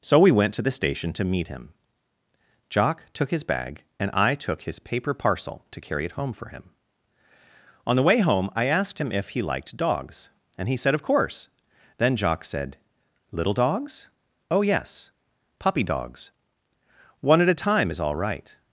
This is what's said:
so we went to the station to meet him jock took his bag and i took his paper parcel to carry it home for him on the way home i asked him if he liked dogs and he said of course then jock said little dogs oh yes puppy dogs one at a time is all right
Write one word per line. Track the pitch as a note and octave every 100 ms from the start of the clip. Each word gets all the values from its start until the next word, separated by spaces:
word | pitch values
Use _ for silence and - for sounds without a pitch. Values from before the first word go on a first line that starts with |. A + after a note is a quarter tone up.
so | - D3
we | F#3+
went | A2+ G#2
to | -
the | B2
station | - C#2+ C#2+ E2+
to | -
meet | F#2 F#2 D#2+
him | C2 D2+ _ _ _ _ _ _ _ _ _ _
jock | G#2 A#2+ E3 -
took | - D3
his | E3
bag | D3+ C2 B1 D2 _ _
and | G2
i | G2 G#2+
took | C#3+ - D#2+
his | - -
paper | - B2 C#3+
parcel | C3+ A2+ F#2 - - _
to | -
carry | - D2+
it | E2
home | - C#3
for | - -
him | - - _ _ _ _ _ _ _ _ _ _ _
on | -
the | B2+
way | D3 A#3
home | F3 F#2+ G2
i | -
asked | B2+ E3 G3+ -
him | C#3+
if | G2 -
he | B2+
liked | F2+ C2+ - -
dogs | E3 D#2+ C#2 - - _ _ -
and | F#2
he | B2+
said | C#3
of | D3
course | - C#4 B2 - - _ _ _ _ _
then | B2
jock | A#2 F#2+ D#2+
said | - C#2+ C#2 - _ _ _ _ _
little | E2+ E2+
dogs | G#2 B2+ G3 C#4+ - - _ _ _ _
oh | F#3
yes | G3+ F3 - - - _ _ _ _ _
puppy | F#3+ D#3+
dogs | E2+ C#2 B1 B1 - _ _ _ _ _ _ _ _ _
one | C3+ E3
at | F3
a | F3
time | G3+ G#3 G2
is | F2
all | D2+
right | D2+ G#2 D2 - - _